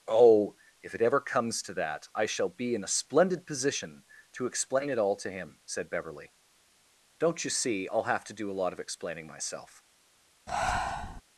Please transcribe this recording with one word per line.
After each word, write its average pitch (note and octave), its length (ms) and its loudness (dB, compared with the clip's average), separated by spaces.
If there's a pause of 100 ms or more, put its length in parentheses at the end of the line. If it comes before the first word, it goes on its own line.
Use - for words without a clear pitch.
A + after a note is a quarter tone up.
"Oh, A2 480 8 (260)
if F2+ 140 -12
it F#2+ 60 -2
ever A#2+ 200 4
comes A#2 400 -2
to G2 140 -12
that D#2 400 -4
I A2 100 2
shall G#2+ 240 -2
be B2 240 -4
in G#2+ 100 -4
a - 140 -2
splendid F3+ 480 2
position B2 580 -4 (280)
to B2+ 160 -6
explain C3+ 420 -2
it C3 80 -2
all G2+ 200 2
to - 120 -8
him," F2+ 380 -10
said F2 240 -6
Beverly. D#2+ 420 -8 (880)
"Don't E3 240 0
you C3+ 80 -4
see, G2 360 -2
I'll G#2 160 0
have A2+ 200 0
to A2 100 -14
do G#2 160 -8
a F#2+ 60 -6
lot F#2 160 0
of E2 80 -12
explaining E2 480 -10
myself?" - 560 -12 (1500)